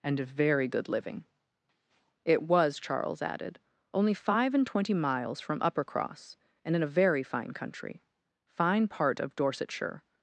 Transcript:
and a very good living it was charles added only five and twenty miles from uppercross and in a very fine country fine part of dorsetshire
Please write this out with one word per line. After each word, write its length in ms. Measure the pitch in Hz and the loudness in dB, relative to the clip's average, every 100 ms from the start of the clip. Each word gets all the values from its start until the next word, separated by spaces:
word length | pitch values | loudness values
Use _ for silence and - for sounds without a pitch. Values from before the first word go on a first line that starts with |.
and 160 | 147 139 | -2 -2
a 60 | |
very 420 | 127 135 151 143 131 | -4 0 2 2 2
good 220 | 113 110 | -2 -2
living 360 | 107 - - - _ _ _ _ _ _ _ _ _ | -4 -4 -12 -14 _ _ _ _ _ _ _ _ _
it 180 | - 160 | 2 2
was 360 | 160 175 156 143 | 4 4 4 0
charles 420 | - 135 - 156 | -6 -4 -2 -4
added 380 | - - - - _ _ _ | -6 -6 -10 -14 _ _ _
only 200 | 190 214 | 0 2
five 400 | 202 - 214 254 | 2 0 2 4
and 140 | 277 262 | 2 2
twenty 260 | 202 202 | 0 2
miles 460 | 185 147 131 117 127 | 2 2 0 -2 -6
from 200 | - 151 | -6 0
uppercross 760 | 165 - 139 - - - - - _ _ | 0 0 -2 -2 -4 -8 -20 -20 _ _
and 120 | - | -2
in 80 | 170 | 0
a 40 | 151 | 2
very 360 | 151 190 143 | 2 4 2
fine 300 | 131 123 113 | -2 -6 -6
country 480 | - - - - - _ _ _ _ _ | -8 -10 -10 -14 -14 _ _ _ _ _
fine 400 | - 175 208 220 | 0 2 2 0
part 320 | - 143 - | 2 0 0
of 160 | 139 | -4
dorsetshire 680 | - 139 - - - - - _ _ | 0 -2 0 -6 -4 -6 -8 _ _